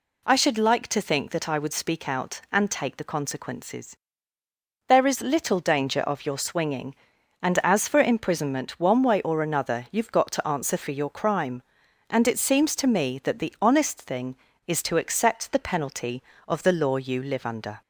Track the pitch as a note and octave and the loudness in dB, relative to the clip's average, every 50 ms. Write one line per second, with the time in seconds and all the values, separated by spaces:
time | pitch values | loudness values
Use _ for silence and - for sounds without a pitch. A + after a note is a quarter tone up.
0 | _ _ _ _ _ - C4 C4 - D4 A#3 A3 A3 A3 A#3+ - - - - G#3+ | _ _ _ _ _ 2 2 4 4 2 2 4 4 4 4 2 0 -2 -2 -2
1 | - - D#3+ C#3+ G#2 - - E3 - E3 D#3 D3 D3 D3+ - - - - E3 - | 0 2 0 0 0 -2 -6 -6 -2 -2 -2 -2 -2 -2 -4 -4 -2 -2 -4 -4
2 | - D3 C3+ C3 B2+ - - - - _ - G3+ G#3 G3+ - - - C3+ - - | -4 -4 -4 -4 -4 -6 -10 -14 -10 _ 0 0 0 0 -2 -4 -6 -6 -6 -8
3 | - - - D3+ C#3+ - - D3 - - B2+ C#3+ - - - A#2+ A#2 - - _ | -10 -6 -4 -4 -4 -4 -8 -8 -8 -10 -10 -10 -12 -12 -12 -12 -14 -16 -20 _
4 | _ _ _ _ _ _ _ _ _ _ _ _ _ _ _ _ _ _ B3+ C4 | _ _ _ _ _ _ _ _ _ _ _ _ _ _ _ _ _ _ 4 6
5 | C4 C#4 C4 - G#3 B3 C#4+ E4 - - G#3 F3+ - - D#3 C#3+ C3+ C3+ - C#3+ | 6 4 0 0 -2 0 0 0 0 0 -2 0 2 2 2 2 2 -2 -2 -2
6 | - D3 C#3+ - - D3+ C#3 C3+ - - - F3 D#3+ D3+ C#3 B2 - C#3 C#3 _ | -2 -2 -4 -4 -4 -6 -6 -4 -6 -4 -4 -2 -2 -2 -4 -6 -8 -12 -14 _
7 | _ _ _ _ _ _ _ _ - F3+ F3+ F3+ - E3+ F#3+ G#3+ - - - D4+ | _ _ _ _ _ _ _ _ -2 0 2 2 4 4 2 2 2 2 2 4
8 | B3+ B3 A#3+ A3 - - E3+ D#3 D#3 C#3 C3+ C3 B2+ - - _ E3+ F#3 A3 B3+ | 4 4 2 0 0 -2 -2 0 -2 -2 -2 -4 -6 -8 -6 _ 2 4 4 4
9 | C4 B3+ G#3+ F#3 - D#3+ D#3+ D#3 D#3 D#3 D3+ C#3+ C3 - A#2+ A#2+ B2 - - G#3 | 4 4 2 2 0 0 0 0 0 0 0 -2 0 0 -4 -4 -4 -4 -4 -4
10 | A3+ - - F3+ - - - - - D3+ D3 C3+ A2+ - - E3+ - - C#3+ C#3 | -4 2 2 2 2 2 -2 -4 -2 -2 -4 -2 -2 -4 -4 -4 -4 -6 -4 -4
11 | D3 C#3+ _ - - G#3+ G#3 F#3 D3+ B2+ B2 B2 _ _ _ _ _ _ _ _ | -6 -6 _ -2 -2 0 0 0 -2 -4 -6 -8 _ _ _ _ _ _ _ _
12 | _ _ - A3+ A#3 B3+ - - - - C4+ C#4 D#4 D4+ - - - C4 A3+ F3+ | _ _ 2 4 4 4 2 0 2 2 4 4 4 2 0 0 2 2 2 2
13 | C#3+ B2+ B2+ C3+ - D3+ - - D#3+ - - _ G3 A3+ C4+ D#4 C#4 - - - | 2 0 -4 -2 -2 -4 -2 -2 -6 -8 -4 _ 4 4 4 4 2 0 -4 -10
14 | - - C3+ B2+ B2+ B2+ B2+ _ _ _ _ _ _ - E3+ - - - E3+ D#3+ | -8 -8 -6 -6 -6 -8 -10 _ _ _ _ _ _ -4 -4 -2 -2 0 0 0
15 | - - - - - A3+ - - - - - C4 _ - - E3 D3 C3+ - - | 0 0 -2 2 2 2 0 0 -8 -2 -2 -2 _ 0 -2 -2 -2 -4 -6 -6
16 | - A#2+ B2 C3 _ _ _ - _ - E3 D3+ - F#3 F3+ E3 D3+ C3+ C3 C3+ | -6 -6 -6 -8 _ _ _ -20 _ -4 -4 2 2 2 2 4 2 2 2 0
17 | C3 B2+ B2+ B2+ C3 C#3 C#3 B2+ - A#2+ A2+ A2 - G#2+ G#2+ - _ | -2 -2 -4 -4 -2 -4 -6 -4 -4 -6 -6 -6 -8 -10 -10 -10 _